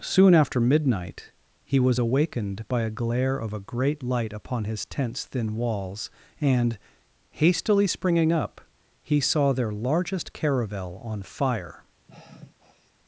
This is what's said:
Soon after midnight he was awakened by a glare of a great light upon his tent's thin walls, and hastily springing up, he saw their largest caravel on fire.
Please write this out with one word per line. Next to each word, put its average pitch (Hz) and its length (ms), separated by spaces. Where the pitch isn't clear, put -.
Soon 190 300
after 151 260
midnight 120 680
he 135 160
was 127 200
awakened 117 720
by 120 120
a 113 80
glare 120 460
of 113 160
a 107 80
great 131 420
light 120 300
upon 110 320
his 107 220
tent's 120 400
thin 110 300
walls, 101 520
and 123 380
hastily 202 540
springing 170 460
up, 151 300
he 147 180
saw 139 320
their 117 200
largest 147 600
caravel 104 720
on 110 180
fire. 107 600